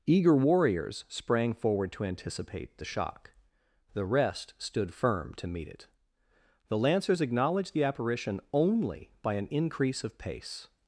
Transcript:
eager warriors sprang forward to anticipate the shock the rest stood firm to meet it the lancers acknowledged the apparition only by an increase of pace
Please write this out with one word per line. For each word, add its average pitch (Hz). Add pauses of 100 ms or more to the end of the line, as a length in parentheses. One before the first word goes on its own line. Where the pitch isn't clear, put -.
eager 170
warriors 135
sprang 117
forward 101
to -
anticipate 87
the 78
shock - (640)
the 101
rest 113
stood 95
firm 98
to -
meet 85
it - (840)
the 110
lancers 170
acknowledged 147
the 151
apparition 117 (100)
only 160 (100)
by 107
an 101
increase 147
of 110
pace - (180)